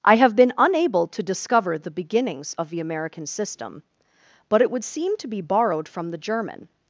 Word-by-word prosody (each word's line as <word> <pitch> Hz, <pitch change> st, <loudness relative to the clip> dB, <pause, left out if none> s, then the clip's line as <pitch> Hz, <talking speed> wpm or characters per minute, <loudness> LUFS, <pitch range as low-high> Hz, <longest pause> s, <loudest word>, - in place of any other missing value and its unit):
I 210 Hz, -, +9 dB
have 250 Hz, -2 st, +6 dB
been 250 Hz, +1 st, +7 dB
unable 325 Hz, -, +4 dB
to -, -, -6 dB
discover 190 Hz, -2 st, 0 dB
the 165 Hz, +3 st, -11 dB
beginnings 175 Hz, -, -3 dB
of 165 Hz, -2 st, -5 dB
the 170 Hz, 0 st, -6 dB
American 160 Hz, 0 st, -7 dB
system, 205 Hz, +7 st, -7 dB, 0.6 s
but 215 Hz, +3 st, +4 dB
it 245 Hz, -, +4 dB
would 250 Hz, -3 st, -4 dB
seem 360 Hz, -, -3 dB
to 320 Hz, -, -11 dB
be 215 Hz, -5 st, -6 dB
borrowed 175 Hz, -4 st, 0 dB
from 170 Hz, -2 st, -8 dB
the 170 Hz, -, -8 dB
German. 220 Hz, +8 st, -6 dB
195 Hz, 190 wpm, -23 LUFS, 165-235 Hz, 0.6 s, I